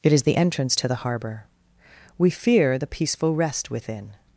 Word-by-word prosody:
It 155 - +5
is 150 -3 +5
the 150 - +2
entrance 160 -7 +1
to - - +1
the 125 0 -2
harbor. 110 -3 -7 0.7
We 180 +1 +4
fear 160 - +3
the 145 - -5
peaceful 160 +1 -2
rest 160 -4 -2
within. 110 -2 -9
140 Hz, 180 wpm, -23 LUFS, 120-160 Hz, 0.7 s, It